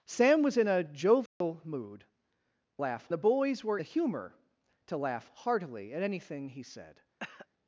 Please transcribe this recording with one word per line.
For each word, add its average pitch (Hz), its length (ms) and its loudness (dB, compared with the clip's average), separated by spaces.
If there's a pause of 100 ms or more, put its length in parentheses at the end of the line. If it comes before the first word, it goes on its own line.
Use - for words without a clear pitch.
Sam 285 360 4
was 277 160 2
in 220 100 4
a 180 160 2
jovial 165 800 0
mood 113 420 -10 (720)
laugh 127 360 -6
the 165 60 -2
boys 254 460 2
were 214 140 -2
the 165 60 -6
humor 175 520 -4 (500)
to 160 120 -6
laugh 131 380 -4
heartily 135 580 -4
at 170 80 -4
anything 160 480 -6
he 127 140 -14
said. 80 380 -20 (680)